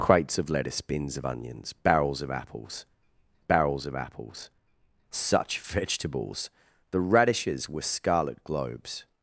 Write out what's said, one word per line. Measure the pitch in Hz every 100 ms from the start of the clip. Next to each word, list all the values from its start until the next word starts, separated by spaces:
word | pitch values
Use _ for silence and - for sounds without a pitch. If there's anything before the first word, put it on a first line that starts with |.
Crates | - 90 73 -
of | 78
lettuce, | 73 62 -
bins | - 73 71
of | 67 64
onions, | 60 60 55 -
barrels | - 90 80 71 67
of | 69
apples | 65 - 57 57 - - _ _ _ _ _
barrels | - 87 73 71 69
of | 67
apples. | 62 - 57 - - _ _ _ _ _ _
Such | - - 101 - -
vegetables! | - 95 92 - 78 67 50 - - _ _ _ _
The | 92
radishes | 90 113 120 113 - 69 -
were | 76
scarlet | - - 95 85 73 -
globes. | - 76 62 60 - - - _